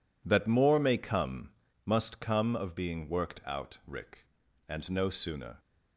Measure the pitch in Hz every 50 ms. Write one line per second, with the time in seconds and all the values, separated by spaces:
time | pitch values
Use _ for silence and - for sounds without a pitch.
0 | _ _ _ _ _ 87 104 98 - 110 113 123 135 143 151 151 143 135 123 110
1 | - - 110 95 76 65 65 64 - - _ _ _ _ _ _ _ 98 110 113
2 | 110 - - _ - - 110 107 110 117 120 90 95 90 82 95 90 87 82 82
3 | 78 73 85 90 87 - - - - 71 69 69 65 - - - - - 69 60
4 | - _ - - _ _ _ _ _ _ _ _ _ - 80 80 76 - 92 95
5 | 95 95 90 - - 87 78 69 62 58 - - _ _ _ _ _ _ _